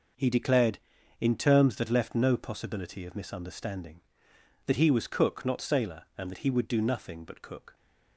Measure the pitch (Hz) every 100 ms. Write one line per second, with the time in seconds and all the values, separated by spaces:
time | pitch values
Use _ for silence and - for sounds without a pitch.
0 | _ _ 131 123 - 127 120 - _ _
1 | _ _ 117 113 143 139 139 - 113 120
2 | 113 117 127 120 - 107 101 101 90 -
3 | 87 101 92 95 87 - 113 95 82 80
4 | _ _ _ _ _ _ - 131 156 120
5 | - - 127 - 123 127 - 143 104 80
6 | _ - 92 85 135 123 113 113 110 127
7 | - 82 82 - - - - _ _ _
8 | _